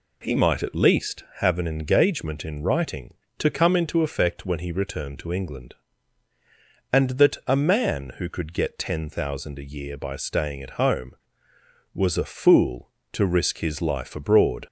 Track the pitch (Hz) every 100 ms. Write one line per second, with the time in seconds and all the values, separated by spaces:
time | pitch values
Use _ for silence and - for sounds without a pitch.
0 | _ _ 233 240 87 73 - 82 135 196
1 | - - - - 98 87 85 80 76 95
2 | 190 170 76 76 82 73 82 143 165 69
3 | 60 _ _ _ - - 170 180 165 165
4 | 156 - 87 - 92 82 87 85 98 85
5 | 69 71 85 92 87 67 62 - _ _
6 | _ _ _ _ _ _ _ _ _ 135
7 | 131 127 143 - - 139 147 220 220 73
8 | 67 - 85 - 78 82 80 - - 82
9 | 78 - 73 69 71 69 69 71 71 71
10 | 69 69 - 85 76 69 67 - 135 76
11 | 64 - _ _ _ _ _ _ _ -
12 | 92 85 - - 175 160 73 62 - _
13 | _ - 98 87 - - 80 73 80 69
14 | 65 - 73 107 78 62 -